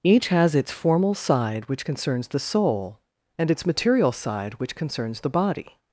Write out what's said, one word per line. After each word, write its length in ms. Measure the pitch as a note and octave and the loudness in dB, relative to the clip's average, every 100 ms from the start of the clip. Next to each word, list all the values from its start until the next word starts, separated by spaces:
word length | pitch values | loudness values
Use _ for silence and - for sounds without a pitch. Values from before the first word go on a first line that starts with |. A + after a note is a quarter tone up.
Each 260 | F3 A#3 - | 6 4 4
has 260 | F3 E3+ | 4 4
its 160 | D3 - | 4 0
formal 420 | - E3 E3 G3 | -2 2 4 2
side 560 | G3 - C3+ A2+ A2 G#2+ | -2 0 2 2 -4 -6
which 160 | C3+ | -6
concerns 460 | - C#3 - B2 B2 | -4 -4 -2 -4 -2
the 100 | C#3 | -6
soul, 600 | - G#3+ F#3+ G#2 F#2+ G#2+ _ _ _ - | -2 0 2 0 -6 -12 _ _ _ -4
and 140 | E3 | -2
its 160 | D#3+ F3+ | 0 -2
material 460 | D#3+ A#3 B3+ C#3+ | 0 2 4 2
side 420 | - - G#2 G2+ | 0 -6 -4 -6
which 220 | A2 B2+ - | -6 -8 -6
concerns 440 | D#3 - A2+ A2+ | -6 -4 -6 -4
the 80 | C#3 | -2
body. 500 | C3 G3 - - _ _ | 0 0 -2 -10 _ _